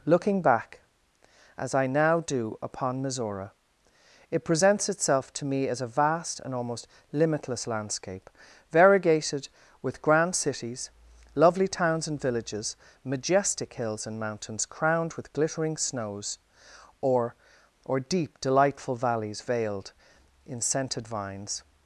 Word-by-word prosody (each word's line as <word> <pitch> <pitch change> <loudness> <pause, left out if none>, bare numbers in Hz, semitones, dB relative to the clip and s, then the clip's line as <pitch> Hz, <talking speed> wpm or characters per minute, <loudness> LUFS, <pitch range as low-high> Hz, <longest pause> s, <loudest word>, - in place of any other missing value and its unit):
Looking 180 +5 +3
back - - +2 0.8
as 130 +2 -4
I 135 0 +4
now 155 +5 +4
do 125 -9 -4
upon 130 0 -4
Mizora, 110 -7 -5 0.8
it 165 - -1
presents 195 +5 +4
itself 145 -9 +1
to 150 - -5
me 135 -1 -1
as 125 - -3
a 130 - -3
vast 150 +7 0
and 130 - -8
almost 120 -1 -6 0.2
limitless 145 -7 0
landscape, 105 -4 -6 0.4
variegated 160 -6 +6 0.3
with 130 - -5
grand 165 +4 +5
cities, 125 - -2 0.5
lovely 180 +6 +6
towns 165 -3 0
and 150 -2 -5
villages, 115 -5 -3 0.3
majestic 140 +10 +1
hills 110 -2 -5
and 110 0 -8
mountains 110 0 -4
crowned 165 0 0
with - - -13
glittering 155 +1 -1
snows, 105 -8 -3 0.6
or 125 -3 +1 0.5
or 130 - 0
deep, 150 +2 -3
delightful 135 0 +3
valleys 115 -4 -2
veiled 110 -5 -3 0.5
in 120 - -10
scented 130 -1 0
vines. 100 -2 -6
135 Hz, 125 wpm, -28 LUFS, 115-160 Hz, 0.8 s, variegated